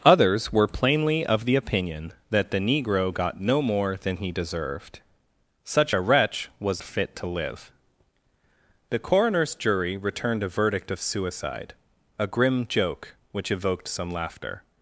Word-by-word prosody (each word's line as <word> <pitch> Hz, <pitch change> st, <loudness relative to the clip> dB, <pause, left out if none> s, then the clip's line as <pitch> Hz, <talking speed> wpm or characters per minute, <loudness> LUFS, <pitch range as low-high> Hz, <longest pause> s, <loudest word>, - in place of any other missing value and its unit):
Others 100 Hz, +4 st, +7 dB
were 105 Hz, -1 st, +5 dB
plainly 155 Hz, +8 st, +2 dB
of 110 Hz, -3 st, +1 dB
the 125 Hz, +1 st, +4 dB
opinion 90 Hz, -, -2 dB, 0.2 s
that -, -, +2 dB
the -, -, 0 dB
Negro 100 Hz, -4 st, +1 dB
got 90 Hz, 0 st, -3 dB
no 125 Hz, +9 st, +2 dB
more 100 Hz, -6 st, 0 dB
than 95 Hz, -1 st, -4 dB
he 95 Hz, -3 st, -5 dB
deserved; 85 Hz, -2 st, -6 dB, 0.6 s
such 150 Hz, 0 st, +2 dB
a -, -, +3 dB
wretch 90 Hz, -, +3 dB
was -, -, -3 dB
fit -, -, -4 dB
to -, -, -7 dB
live. 85 Hz, -2 st, -6 dB, 1.2 s
The 120 Hz, -, 0 dB
coroner's 175 Hz, -, +3 dB
jury 95 Hz, -, 0 dB
returned 105 Hz, +3 st, -2 dB
a 100 Hz, -, -1 dB
verdict 100 Hz, +1 st, -1 dB
of 95 Hz, -3 st, -4 dB
suicide, 95 Hz, -2 st, -4 dB, 0.4 s
a 105 Hz, -, 0 dB
grim 125 Hz, +3 st, +2 dB
joke -, -, -2 dB, 0.2 s
which -, -, -4 dB
evoked 95 Hz, -2 st, -2 dB
some 90 Hz, -2 st, -4 dB
laughter. 85 Hz, -2 st, -7 dB
100 Hz, 150 wpm, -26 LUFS, 90-125 Hz, 1.2 s, Others